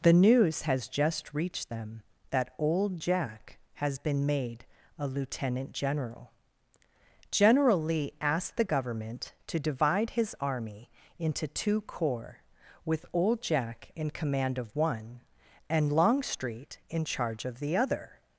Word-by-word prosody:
"The 170 Hz, -, +8 dB
news 195 Hz, -2 st, +7 dB
has 130 Hz, -6 st, 0 dB
just 145 Hz, +5 st, 0 dB
reached 160 Hz, +5 st, -3 dB
them 115 Hz, -1 st, -8 dB, 0.3 s
that 130 Hz, -1 st, 0 dB
Old 180 Hz, +5 st, +1 dB
Jack 160 Hz, -10 st, -2 dB, 0.2 s
has 145 Hz, -2 st, -2 dB
been 140 Hz, -1 st, 0 dB
made 125 Hz, -5 st, -2 dB, 0.3 s
a 145 Hz, -, -2 dB
lieutenant 135 Hz, -1 st, -3 dB
general. 130 Hz, -4 st, -3 dB, 1.0 s
General 230 Hz, 0 st, +7 dB
Lee 155 Hz, -2 st, -1 dB
asked 150 Hz, +4 st, +1 dB
the 230 Hz, -, +5 dB
government 120 Hz, -, -3 dB
to 165 Hz, -, -1 dB
divide 155 Hz, -, +2 dB
his 230 Hz, -2 st, 0 dB
army 120 Hz, -5 st, -5 dB, 0.3 s
into 155 Hz, -2 st, -1 dB
two 210 Hz, +8 st, +1 dB
corps, 145 Hz, -, -4 dB, 0.5 s
with 160 Hz, -1 st, -1 dB
Old 215 Hz, +7 st, +2 dB
Jack 130 Hz, -, -2 dB
in 155 Hz, -2 st, -3 dB
command 135 Hz, -4 st, -1 dB
of 115 Hz, -4 st, -6 dB
one 125 Hz, -6 st, -2 dB, 0.5 s
and 150 Hz, -2 st, +2 dB
Longstreet 150 Hz, -, +1 dB
in 165 Hz, -1 st, -2 dB
charge 115 Hz, -7 st, -2 dB
of 125 Hz, 0 st, -6 dB
the 150 Hz, +4 st, -1 dB
other. 255 Hz, +5 st, -1 dB
145 Hz, 135 wpm, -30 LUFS, 125-170 Hz, 1.0 s, The